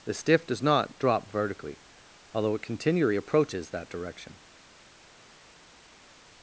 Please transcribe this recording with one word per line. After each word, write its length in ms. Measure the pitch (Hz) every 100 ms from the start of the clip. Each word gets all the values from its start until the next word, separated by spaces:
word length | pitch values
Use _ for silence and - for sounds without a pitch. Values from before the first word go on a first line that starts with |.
The 100 | -
stiff 320 | - - 160
does 160 | - 110
not 380 | 139 143 - -
drop 320 | 131 110 -
vertically, 520 | 104 104 98 76 69 - - - - -
although 220 | 110 107
it 60 | 107
continually 540 | - 110 151 175 135
approaches 540 | 101 - 156 147 95 80
that 200 | 87 78
direction. 480 | 87 87 - - - - - - - - - - - - - - - - - - - - - - -